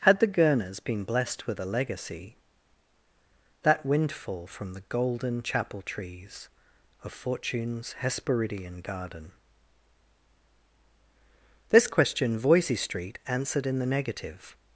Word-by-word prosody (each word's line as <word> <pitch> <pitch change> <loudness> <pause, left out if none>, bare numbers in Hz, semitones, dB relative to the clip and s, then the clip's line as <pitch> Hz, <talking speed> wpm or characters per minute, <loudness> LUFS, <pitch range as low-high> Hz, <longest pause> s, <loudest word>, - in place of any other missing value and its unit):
Had 195 0 +8
the 225 - +6
Gurners 145 - +3
been 110 -4 -3
blessed 125 +4 -1
with 110 -4 -4
a 95 - -4
legacy, 120 +7 -5 1.2
that 155 -2 +4
windfall 140 - -1
from 95 -1 -10
the 95 - -11
golden 120 0 -1
chapel 100 -3 -3
trees 90 -1 -10 0.5
of - - -10
Fortune's 120 -2 -4
Hesperidian 110 - -2
garden? 90 -4 -9 2.4
This 230 +2 +10
question 130 - +2
Voysey 145 - +5
street 90 +3 -4
answered 135 +2 -1
in 130 0 0
the 130 - -1
negative. 130 -4 -4
120 Hz, 110 wpm, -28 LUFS, 100-135 Hz, 2.4 s, This